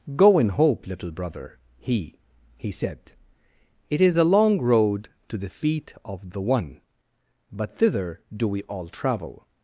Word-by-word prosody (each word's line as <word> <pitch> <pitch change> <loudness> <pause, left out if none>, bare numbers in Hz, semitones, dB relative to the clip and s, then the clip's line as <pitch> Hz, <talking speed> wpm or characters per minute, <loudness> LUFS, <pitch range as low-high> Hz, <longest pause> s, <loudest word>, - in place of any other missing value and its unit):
"Go 195 +2 +8
in 115 - +3
hope, 140 +4 +2
little 90 -2 -7
brother," 85 -5 -10 0.2
he 100 - -3 0.4
he - - -6
said. - - -5 0.8
"It 150 +4 0
is 180 -2 +6
a 165 - +7
long 205 +4 +5
road 110 -4 +2 0.2
to 110 - -6
the 100 -1 -8
feet 155 0 -3
of 95 -2 -10
the 95 +1 -7
One; 105 - -1 0.7
but 105 +1 -7
thither 95 - 0
do 110 +1 -1
we 100 0 -4
all 90 -4 -8
travel." - - -5
105 Hz, 155 wpm, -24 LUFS, 95-155 Hz, 0.8 s, Go